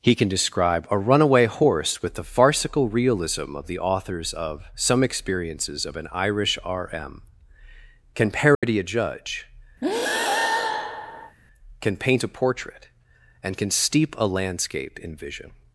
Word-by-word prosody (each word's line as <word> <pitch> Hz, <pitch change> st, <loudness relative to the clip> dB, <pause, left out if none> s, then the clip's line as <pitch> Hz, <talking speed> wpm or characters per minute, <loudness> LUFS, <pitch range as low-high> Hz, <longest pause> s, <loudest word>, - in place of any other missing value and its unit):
He 120 Hz, -, +6 dB
can 120 Hz, -1 st, +2 dB
describe 90 Hz, -3 st, +1 dB
a 105 Hz, -, +1 dB
runaway 130 Hz, +3 st, +6 dB
horse 110 Hz, -, +1 dB
with -, -, -6 dB
the -, -, -8 dB
farcical 135 Hz, +1 st, +3 dB
realism 110 Hz, -, -1 dB
of 70 Hz, +1 st, -11 dB
the 90 Hz, +1 st, -7 dB
authors 95 Hz, -3 st, -3 dB
of 80 Hz, -3 st, -8 dB
Some 125 Hz, +1 st, +3 dB
Experiences 90 Hz, -9 st, -3 dB
of -, -, -10 dB
an 80 Hz, -, -10 dB
Irish 100 Hz, +3 st, 0 dB
R 90 Hz, -1 st, -6 dB
M, 75 Hz, -6 st, -10 dB, 0.9 s
can 110 Hz, -2 st, +2 dB
parody 120 Hz, -3 st, +3 dB
a -, -, -3 dB
judge, 110 Hz, +6 st, -4 dB, 2.4 s
can 105 Hz, -3 st, -1 dB
paint 130 Hz, +4 st, +1 dB
a -, -, -5 dB
portrait, 130 Hz, -1 st, -4 dB, 0.5 s
and 95 Hz, 0 st, -6 dB
can 105 Hz, -2 st, -3 dB
steep 150 Hz, +7 st, +3 dB
a 110 Hz, -, +2 dB
landscape 95 Hz, -2 st, -4 dB
in 80 Hz, -2 st, -13 dB
vision. 70 Hz, -3 st, -13 dB
100 Hz, 135 wpm, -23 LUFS, 90-120 Hz, 2.4 s, He